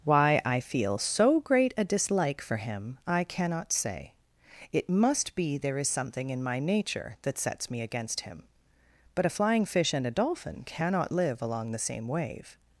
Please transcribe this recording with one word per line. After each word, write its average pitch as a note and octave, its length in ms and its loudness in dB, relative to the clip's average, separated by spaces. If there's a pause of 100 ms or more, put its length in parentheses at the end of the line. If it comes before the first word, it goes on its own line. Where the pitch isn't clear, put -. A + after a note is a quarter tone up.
Why D3 400 6
I B2+ 160 2
feel G2+ 380 0
so C#4 420 4
great C4 380 2
a G#3+ 60 2
dislike F#3 580 0
for - 160 -4
him G#2+ 480 -6
I F3 180 2
cannot E3+ 480 -2
say, - 420 -4 (580)
it - 180 0
must A3+ 460 2
be D3+ 220 0
there C#3 200 -2
is C#3 120 0
something C3 400 -4
in B2+ 120 -4
my B2+ 180 -2
nature F3+ 640 -2
that - 160 -4
sets - 320 -4
me A#2+ 120 -4
against A2+ 400 -6
him, - 220 -14 (720)
but F3+ 100 2
a E3+ 40 4
flying G#3+ 360 4
fish F3 280 2
and C3+ 140 0
a A#2+ 40 0
Dolphin A#3+ 540 -2
cannot F3 460 -2
live E3 300 0
along A2+ 300 -2
the A2+ 60 -4
same A2+ 300 -4
wave. D3 500 -6 (240)